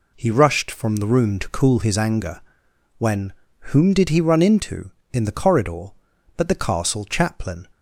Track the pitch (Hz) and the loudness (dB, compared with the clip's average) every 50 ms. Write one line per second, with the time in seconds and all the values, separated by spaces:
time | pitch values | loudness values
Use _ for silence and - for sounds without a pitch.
0 | _ _ _ - - 113 110 123 151 143 - - - - - - - 110 107 104 | _ _ _ -6 -4 0 4 4 4 4 4 -2 -6 -8 -10 -6 -2 -2 -2 -2
1 | 101 104 120 131 120 107 101 92 - - - - 139 135 127 107 - 113 95 107 | 0 2 2 2 2 0 -2 -4 -6 -8 -2 2 2 2 2 2 0 0 0 0
2 | 110 110 110 110 95 82 85 - - _ _ _ _ _ _ _ _ _ _ _ | 0 0 -2 -2 -4 -6 -12 -14 -20 _ _ _ _ _ _ _ _ _ _ _
3 | 113 110 104 101 98 95 - _ _ _ _ _ - - - 139 165 190 196 196 | -2 -2 -2 -2 -4 -8 -12 _ _ _ _ _ -12 0 2 4 4 4 4 2
4 | 185 - 151 170 165 160 165 160 170 202 220 202 - - - - - 95 _ _ | 2 2 2 0 2 2 4 4 4 4 4 2 0 -4 -10 -10 -10 -14 _ _
5 | _ _ - 123 110 104 - - - 190 185 139 95 85 85 85 87 101 - _ | _ _ -4 -4 -4 -4 -4 0 2 2 2 2 0 -2 -8 -10 -12 -16 -18 _
6 | _ _ _ _ _ _ _ - 170 170 190 - - - 95 85 85 - - 104 | _ _ _ _ _ _ _ -6 -2 -2 -2 -2 -2 -2 -2 -2 -2 -4 -6 -6
7 | 101 - - - 117 110 - _ - 95 87 85 87 _ _ _ | -8 -6 -2 -2 -2 -2 -2 _ -10 -10 -10 -12 -16 _ _ _